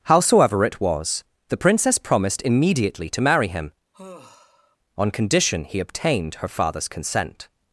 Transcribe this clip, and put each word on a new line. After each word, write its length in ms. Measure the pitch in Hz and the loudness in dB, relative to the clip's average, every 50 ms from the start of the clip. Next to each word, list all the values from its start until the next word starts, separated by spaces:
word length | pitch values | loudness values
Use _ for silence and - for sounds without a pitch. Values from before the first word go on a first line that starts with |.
| _ | _
Howsoever 600 | - 160 175 175 - 240 208 147 110 104 98 101 | 6 4 4 6 6 6 6 6 6 4 2 0
it 160 | 117 - - | 0 0 -2
was, 420 | 101 90 80 73 80 - - - _ _ _ _ _ _ | -2 -2 -2 -2 -4 -6 -6 -8 _ _ _ _ _ _
the 80 | 127 | -8
Princess 420 | - - 180 214 220 - 262 247 - | 2 2 2 4 4 2 0 0 -2
promised 420 | - - 139 107 95 98 - - | 0 0 0 2 2 0 -4 -2
immediately 640 | - 131 120 127 151 190 190 131 107 95 - - 82 76 | 0 0 2 4 4 2 2 0 0 -2 -4 -6 -10 -8
to 100 | - - | -4 -2
marry 260 | 123 139 160 160 117 | 0 2 2 2 0
him, 240 | 90 90 85 78 73 _ _ _ _ _ - 190 190 180 156 127 - - - - _ _ _ _ _ _ _ _ _ _ | -2 -4 -6 -6 -8 _ _ _ _ _ -20 -18 -18 -18 -20 -20 -20 -20 -20 -20 _ _ _ _ _ _ _ _ _ _
on 140 | - 101 107 | -2 -2 -2
condition 540 | - - 113 101 - 180 - - - 85 76 | 0 -2 -2 0 2 0 2 0 -2 -4 -6
he 160 | - - 95 | -6 -6 -6
obtained 560 | 90 - - - - 165 143 101 82 78 - | -6 -6 -10 -4 -2 -2 -2 0 -2 -6 -8
her 120 | - - 90 | -8 -10 -8
father's 400 | - - 90 80 78 78 - - | -4 -2 -2 -2 -2 -6 -10 -8
consent. 600 | - 82 80 - - 110 87 - - _ - _ _ _ _ _ | -10 -10 -10 -4 -4 -4 -4 -4 -10 _ -20 _ _ _ _ _